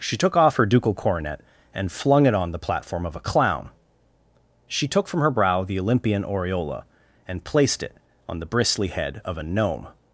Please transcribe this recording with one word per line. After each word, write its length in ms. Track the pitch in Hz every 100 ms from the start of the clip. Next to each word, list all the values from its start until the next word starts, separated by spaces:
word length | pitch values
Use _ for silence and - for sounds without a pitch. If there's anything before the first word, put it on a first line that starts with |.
She 160 | - 117
took 180 | 180
off 200 | 180 156
her 100 | -
ducal 300 | 107 120 117
coronet, 460 | 98 110 87 73 73 _ _ _
and 160 | - 98
flung 340 | - 139 143
it 80 | 139
on 180 | 104 87
the 80 | 82
platform 460 | - 82 - 87
of 100 | 85
a 40 | 76
clown! 500 | - 160 120 73 - _ _ _ _ _ _ _ _ _ _
She 200 | - 143
took 200 | 185 -
from 120 | 175
her 100 | 151
brow 340 | 120 95 92
the 160 | 95 95
Olympian 440 | 95 123 113 101
aureola, 600 | 95 98 90 92 76 64 - _ _ _ -
and 160 | 90
placed 400 | - 156 139 -
it 120 | - _ _ _ -
on 120 | 85
the 80 | 82
bristly 420 | 117 110 - 95
head 320 | 87 73 - -
of 100 | 80
a 80 |
gnome! 440 | 78 98 101 65 - _ _